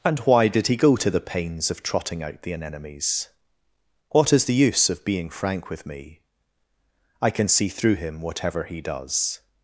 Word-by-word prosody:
And 160 -5 +1
why 120 -2 +5
did 110 0 +1
he 125 - +2
go 135 +3 +5
to 100 - 0
the - - -1
pains 85 -3 -3
of - - -8
trotting 85 -2 -4
out 75 -1 -11
the 90 - -8
anemones? 75 -3 -4 0.8
What 155 0 +4
is 135 -3 +6
the 125 - -1
use 135 -2 +5
of - - -6
being 90 -5 -3
frank 95 -3 -5
with 80 0 -11
me? 75 +2 -15 1.0
I - - +3
can 110 -2 -1
see 100 +2 +5
through 105 +3 +1
him, 80 -2 -10
whatever 85 +1 -5
he 85 -2 -11
does. - - -2
90 Hz, 185 wpm, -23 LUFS, 80-115 Hz, 1.0 s, is